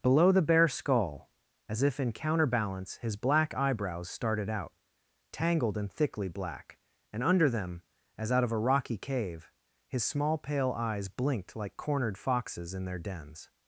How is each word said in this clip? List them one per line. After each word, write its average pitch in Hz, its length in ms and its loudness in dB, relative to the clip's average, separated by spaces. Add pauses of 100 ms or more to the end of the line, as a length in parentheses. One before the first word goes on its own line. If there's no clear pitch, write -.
Below 151 300 6
the 185 100 6
bare 165 260 6
skull, 98 600 0 (380)
as 110 160 0
if 139 160 2
in 123 140 0
counterbalance, 113 840 0
his 110 200 -2
black 147 360 2
eyebrows 98 560 -2
started 107 400 -2
out, 104 240 -4 (600)
tangled 151 440 0
and 104 140 -2
thickly 110 380 0
black, 87 500 -8 (320)
and 113 100 -4
under 165 280 4
them, 90 340 -4 (340)
as 110 140 -4
out 123 140 4
of 113 80 -2
a 110 100 0
rocky 127 340 0
cave, 98 540 -4 (380)
his 127 160 -2
small 151 320 0
pale 139 340 0
eyes 104 380 -2
blinked 123 440 -2
like 104 220 -6
cornered 131 420 -2
foxes 104 560 -4
in 95 120 -4
their 92 140 -4
dens. 80 500 -8 (180)